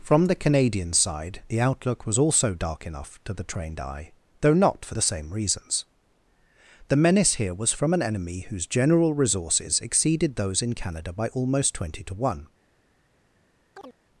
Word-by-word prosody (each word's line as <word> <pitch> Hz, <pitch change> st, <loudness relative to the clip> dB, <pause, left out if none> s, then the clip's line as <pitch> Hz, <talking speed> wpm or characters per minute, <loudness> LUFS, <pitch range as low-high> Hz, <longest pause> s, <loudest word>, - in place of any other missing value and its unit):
From 150 Hz, +4 st, +4 dB
the 185 Hz, 0 st, +2 dB
Canadian 125 Hz, -, +1 dB
side 85 Hz, 0 st, +1 dB
the 115 Hz, +1 st, -2 dB
outlook 125 Hz, -2 st, -2 dB
was 110 Hz, -, +1 dB
also 135 Hz, -7 st, +3 dB
dark 80 Hz, -2 st, -8 dB
enough 75 Hz, -3 st, -14 dB
to -, -, -9 dB
the -, -, -10 dB
trained 80 Hz, -1 st, -9 dB
eye; 70 Hz, +5 st, -12 dB, 0.3 s
though 150 Hz, +1 st, +5 dB
not 195 Hz, +2 st, +3 dB
for -, -, -12 dB
the 110 Hz, -3 st, +2 dB
same 75 Hz, +3 st, -6 dB
reasons. 105 Hz, -5 st, -2 dB, 1.0 s
The 135 Hz, -, +1 dB
menace 170 Hz, +3 st, +5 dB
here 95 Hz, -6 st, -4 dB
was 110 Hz, +5 st, +1 dB
from 150 Hz, +4 st, -1 dB
an 180 Hz, -, +2 dB
enemy 95 Hz, -, -6 dB
whose 95 Hz, -5 st, -6 dB
general 160 Hz, +5 st, +3 dB
resources 100 Hz, -, +1 dB
exceeded 155 Hz, +4 st, +1 dB
those 95 Hz, 0 st, -1 dB
in 120 Hz, 0 st, -3 dB
Canada 85 Hz, -2 st, -10 dB
by 110 Hz, +5 st, -4 dB
almost 130 Hz, +1 st, 0 dB
twenty 75 Hz, -2 st, -10 dB
to 95 Hz, -, -11 dB
one. 95 Hz, -, -4 dB
110 Hz, 165 wpm, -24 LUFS, 85-140 Hz, 1.0 s, though